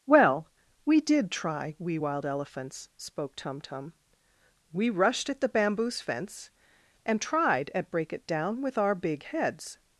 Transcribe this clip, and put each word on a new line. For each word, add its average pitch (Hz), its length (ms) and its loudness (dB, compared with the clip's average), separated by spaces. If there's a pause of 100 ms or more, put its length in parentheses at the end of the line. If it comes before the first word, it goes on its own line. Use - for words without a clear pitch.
"Well, 180 400 6 (360)
we 311 160 6
did 294 300 2
try 151 480 -4
we 165 220 -4
wild 143 280 -4
elephants," 139 720 -8
spoke - 380 -10
Tum 139 260 -8
Tum. 139 320 -12 (760)
"We 214 200 0
rushed 202 360 2
at 277 140 -4
the 247 80 2
bamboos 214 520 0
fence, 139 500 -8 (520)
and 220 160 0
tried 220 540 0
at 180 160 -2
break 160 220 -2
it - 160 -10
down 180 340 -2
with 262 160 -2
our 202 160 2
big 165 300 -4
heads. - 540 -4 (220)